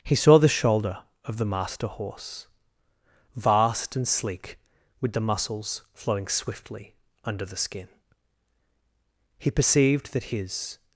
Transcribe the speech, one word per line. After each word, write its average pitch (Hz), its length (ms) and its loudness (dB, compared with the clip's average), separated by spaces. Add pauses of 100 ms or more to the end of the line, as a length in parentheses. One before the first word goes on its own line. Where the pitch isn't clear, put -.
He - 120 2
saw 151 240 8
the 151 100 6
shoulder 110 500 0 (260)
of 110 120 -6
the 113 80 -2
Master 98 420 -4
Horse, - 600 -12 (880)
vast 110 600 2
and 127 120 -2
sleek, - 500 -4 (440)
with 113 120 -2
the 117 80 0
muscles 107 640 -4 (100)
flowing 101 340 -2
swiftly - 680 -8 (300)
under 101 200 -4
the 92 120 -10
skin. - 320 -8 (1500)
He 143 120 0
perceived 139 640 2
that 127 220 -4
his - 460 -8 (160)